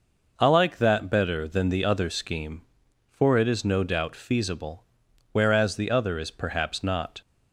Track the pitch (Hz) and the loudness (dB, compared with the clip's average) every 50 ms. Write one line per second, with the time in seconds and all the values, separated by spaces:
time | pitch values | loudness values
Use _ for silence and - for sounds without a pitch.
0 | _ _ _ _ _ _ _ - 123 135 160 170 180 175 - - 120 110 107 104 | _ _ _ _ _ _ _ 2 4 4 6 4 2 2 0 2 2 2 4 2
1 | - 92 110 107 98 87 85 80 78 78 78 95 92 90 90 95 92 101 104 95 | 0 0 0 0 2 0 -2 -4 -4 -2 -2 0 0 2 0 0 0 0 0 0
2 | 90 82 - - - - 87 80 78 78 78 85 - _ _ _ _ _ _ _ | -2 -4 -4 -8 -8 -6 -8 -8 -6 -10 -12 -14 -16 _ _ _ _ _ _ _
3 | _ _ _ _ 139 139 131 117 113 120 120 104 - 101 95 95 95 87 90 82 | _ _ _ _ 2 4 4 4 2 2 0 0 0 0 0 0 0 0 -2 -2
4 | 80 82 - - - - 127 120 107 95 87 80 78 76 80 90 _ _ _ _ | -2 -4 -8 -16 -4 -2 -2 -2 0 -4 -6 -8 -8 -12 -12 -14 _ _ _ _
5 | _ _ _ _ _ _ _ 107 107 107 107 107 110 101 - - 107 101 113 127 | _ _ _ _ _ _ _ 2 2 4 4 2 2 0 -2 -4 -4 -2 -2 -2
6 | 110 98 87 80 80 - - - - 82 - 82 78 - - - - 95 92 85 | -2 -2 -4 -4 -6 -10 -8 -8 -8 -4 -2 -4 -4 -4 -6 -6 -4 -4 -4 -4
7 | 78 - _ - _ _ _ _ _ _ | -6 -8 _ -20 _ _ _ _ _ _